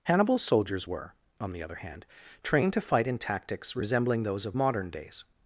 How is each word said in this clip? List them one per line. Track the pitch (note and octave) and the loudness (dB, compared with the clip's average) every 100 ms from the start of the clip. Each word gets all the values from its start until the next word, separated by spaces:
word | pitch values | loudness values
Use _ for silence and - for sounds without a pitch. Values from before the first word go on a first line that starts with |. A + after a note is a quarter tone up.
Hannibal's | - F3+ G#3 B3 | 4 4 4 4
soldiers | - A#2 G2 F#2+ | 4 4 4 -2
were, | F2 E2+ D#2 _ _ _ | -4 -6 -10 _ _ _
on | G2+ | -8
the | F2 | -6
other | D#2+ | -10
hand, | F2 F2+ D2 - - - - | -10 -12 -12 -18 -20 -20 -12
trained | - D3+ F#3+ | 0 4 4
to | G#3+ | 0
fight | - B2+ A2+ | 2 2 2
in | A#2+ | -2
tactics | - G2 - G2+ - | -4 -4 -4 -6 -6
resembling | B2+ G#2+ A#2+ A#2+ A#2 | -4 0 2 2 0
those | G#2+ G2 | 0 -2
of | F#2+ | -4
modern | B2 C3+ A2+ F2+ | 0 0 0 -4
days. | D#2 D2+ - - _ | -10 -12 -16 -18 _